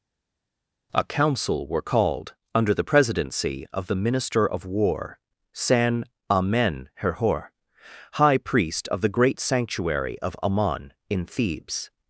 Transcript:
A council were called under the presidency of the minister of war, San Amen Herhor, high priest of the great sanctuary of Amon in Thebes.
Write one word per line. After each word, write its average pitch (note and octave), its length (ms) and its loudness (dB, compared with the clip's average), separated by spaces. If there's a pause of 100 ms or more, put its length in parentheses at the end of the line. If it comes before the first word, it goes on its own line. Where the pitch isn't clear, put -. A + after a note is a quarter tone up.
(920)
A - 120 0
council B2 600 0
were D#2 160 -2
called F2+ 520 0 (180)
under G#2+ 220 2
the - 80 0
presidency E2 880 0
of F#2 160 -6
the G#2 80 0
minister A2+ 500 0
of E2+ 200 -2
war, F#2+ 540 -2 (340)
San A#2+ 500 2 (260)
Amen F#2+ 680 0
Herhor, F2+ 580 -2 (600)
high D3 240 4
priest F#2 520 0
of F#2+ 120 -2
the G#2 80 2
great A#2+ 300 2
sanctuary E2 800 -2
of F2+ 240 -6
Amon F#2 500 0 (160)
in F#2 160 -2
Thebes. - 680 -4 (180)